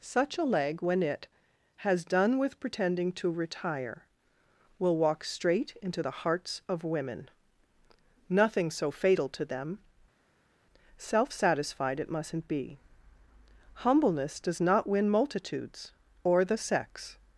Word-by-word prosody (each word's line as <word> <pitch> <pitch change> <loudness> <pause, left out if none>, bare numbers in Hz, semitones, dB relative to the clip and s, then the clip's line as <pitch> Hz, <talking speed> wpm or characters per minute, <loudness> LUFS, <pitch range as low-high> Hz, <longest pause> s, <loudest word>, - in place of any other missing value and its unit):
Such 260 +7 0
a 345 - +1
leg, 155 - +1
when 180 +1 +2
it 145 -3 -3 0.5
has 185 -4 +1
done 190 +9 +3
with 275 0 -1
pretending 180 -7 -1
to 185 -1 -2
retire, 165 - -5 0.7
will 180 -3 +3
walk 155 -1 +2
straight 190 - 0
into 180 -4 -4
the 165 - -2
hearts 170 +2 -2
of 175 -2 -3
women. 145 -8 -4 1.0
Nothing 200 -3 +4
so 155 -2 -2
fatal 185 -2 +3
to 150 - -5
them. 140 +9 -7 1.2
Self 225 +5 +1
satisfied 145 -7 +1
it - - -5
mustn't 160 0 -5
be. 145 -2 -5 1.0
Humbleness 240 - +3
does 175 -2 -3
not 185 +5 +4
win 200 +1 +3
multitudes 230 +7 -2 0.3
or 180 +1 +5
the 220 +4 0
sex. - - -3
175 Hz, 130 wpm, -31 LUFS, 155-205 Hz, 1.2 s, or